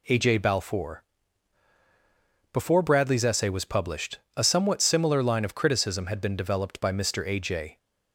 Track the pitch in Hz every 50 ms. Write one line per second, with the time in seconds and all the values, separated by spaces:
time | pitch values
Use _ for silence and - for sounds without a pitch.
0 | _ - 127 120 - 123 113 107 95 107 98 95 - - - 98 82 78 80 -
1 | _ _ _ _ _ _ _ _ _ _ _ _ _ _ _ _ _ _ _ _
2 | _ _ _ _ _ _ _ _ _ _ - 127 - - 165 180 175 151 147 139
3 | 139 131 135 120 117 120 107 - - 101 92 95 - _ - 107 87 87 78 -
4 | - - - - _ _ _ - 117 - - 180 196 202 185 - - - - 165
5 | 165 156 147 139 123 123 117 113 107 98 - - - 151 135 - - 104 92 98
6 | 90 87 107 101 101 104 98 95 95 - 101 95 98 95 - - - 95 95 98
7 | 98 - - 101 90 92 101 98 92 - 92 82 76 80 - _ _ _ _ _
8 | _ _